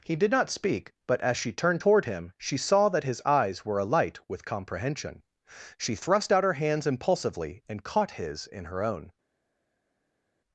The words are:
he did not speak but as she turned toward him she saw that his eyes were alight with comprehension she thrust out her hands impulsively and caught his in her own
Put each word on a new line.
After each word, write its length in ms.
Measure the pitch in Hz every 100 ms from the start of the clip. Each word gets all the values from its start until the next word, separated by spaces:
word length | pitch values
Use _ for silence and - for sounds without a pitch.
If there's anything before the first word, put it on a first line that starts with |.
he 120 | -
did 160 | 160 208
not 180 | 262 -
speak 440 | - 196 113 - _
but 160 | - 127
as 160 | 123 120
she 160 | 120
turned 300 | - 170 170
toward 240 | 202 208
him 260 | 123 90 85 _
she 200 | - 135
saw 300 | - 196 208
that 160 | 175
his 180 | 139 117
eyes 400 | - 143 104 90
were 140 | 107 101
alight 380 | 101 160 92 - -
with 160 | 95
comprehension 800 | - 107 95 87 127 151 87 80 _ _ _ - - -
she 200 | - 107
thrust 360 | - 202 -
out 120 | 190
her 100 | 190
hands 320 | 139 151 151 147
impulsively 800 | 127 - 175 117 87 80 92 -
and 140 | 107
caught 300 | - 214 202
his 340 | - 82 73 -
in 200 | - 82
her 180 | 92
own 280 | 110 90 82 _ _ _ _ _ _ _ _ _ _ _ _ _ _